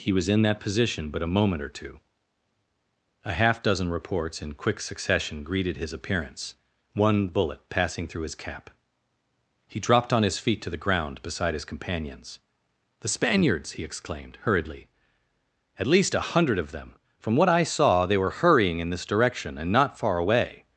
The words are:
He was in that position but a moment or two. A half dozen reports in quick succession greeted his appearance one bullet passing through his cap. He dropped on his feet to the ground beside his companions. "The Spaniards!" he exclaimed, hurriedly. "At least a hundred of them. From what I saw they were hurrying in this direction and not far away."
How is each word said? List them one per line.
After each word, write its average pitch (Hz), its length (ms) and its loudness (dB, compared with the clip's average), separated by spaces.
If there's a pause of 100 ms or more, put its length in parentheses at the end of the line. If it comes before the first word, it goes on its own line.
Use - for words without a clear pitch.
He 101 120 0
was 90 140 2
in 107 140 4
that 107 180 2
position 101 520 -4
but 80 100 -4
a 85 160 0
moment 98 240 2
or 69 80 -8
two. 67 300 -14 (1200)
A 104 100 -4
half 113 280 4
dozen 92 300 0
reports 82 500 -4
in 76 140 -8
quick - 240 -2
succession 80 640 -4
greeted 90 340 -2
his 80 160 -6
appearance - 640 -6 (400)
one 104 340 4
bullet 85 400 -2
passing 87 400 -2
through 82 160 -8
his 78 140 -8
cap. - 340 -14 (960)
He - 140 -8
dropped 120 320 4
on 113 100 4
his 98 160 2
feet 107 240 0
to - 80 -8
the 82 140 -8
ground 80 400 0
beside 85 300 -2
his 76 100 -6
companions. 78 760 -8 (640)
"The - 140 -4
Spaniards!" 156 580 2
he - 100 -10
exclaimed, 73 600 -10
hurriedly. 82 440 0 (920)
"At 110 120 2
least 185 220 4
a - 160 -2
hundred 139 300 2
of 73 100 -6
them. 67 240 -12 (240)
From 110 160 -2
what 175 140 4
I 170 160 4
saw 98 420 4
they 98 120 2
were 95 240 0
hurrying 110 360 4
in 85 120 -2
this 90 140 -6
direction 104 540 0
and 82 140 -2
not 131 260 2
far 95 200 0
away." 95 460 0 (120)